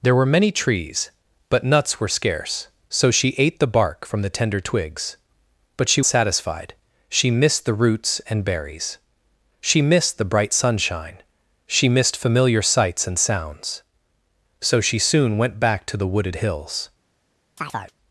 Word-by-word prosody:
There 125 0 +4
were 130 +1 +4
many 175 +10 +4
trees, 105 - -2 0.4
but - - +1
nuts 145 +2 +2
were - - -2
scarce. - - -3 0.2
So 130 - +3
she 130 +2 +3
ate 145 +5 +2
the 145 -7 0
bark 105 -10 0
from 110 -2 -5
the 100 - -4
tender 105 -1 -2
twigs. 80 -3 -5 0.6
But - - -1
she - - +5
satisfied. - - 0 0.3
She 130 - +3
missed 130 +5 +2
the 115 - 0
roots 110 0 0
and 105 -3 -3
berries. 80 -4 -5 0.6
She 160 - +3
missed 165 +3 +3
the 110 -4 -4
bright 105 -1 +1
sunshine. 115 -8 0 0.5
She 130 - +3
missed 125 0 +3
familiar 125 -2 +2
sights 90 -2 +2
and 90 -1 -3
sounds. 80 -5 -2 0.8
So - - +2
she 110 - +1
soon 125 - +3
went 115 -2 -1
back 110 -4 0
to - - -6
the 100 -1 -3
wooded 95 -3 -3
hills. - - -5
115 Hz, 150 wpm, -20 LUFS, 100-130 Hz, 0.8 s, she